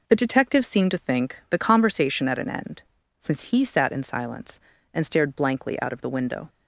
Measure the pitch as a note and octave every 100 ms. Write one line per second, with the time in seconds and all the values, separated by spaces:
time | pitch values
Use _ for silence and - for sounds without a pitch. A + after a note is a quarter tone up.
0 | _ A3+ A#3+ B3+ C4 C#4 B3 G#3 F#3 F3+
1 | - B2+ B2+ - _ F3 - A3+ A3+ -
2 | C#3 - C3 B2+ - - - - _ _
3 | _ _ - D3 - A#3+ C4+ - C3+ C3+
4 | C3 B2 A#2+ A#2 - - _ _ _ E3
5 | D#3 E3 D3 C3+ C#3 C3 - - B2+ -
6 | B2+ C3 B2+ - E3 _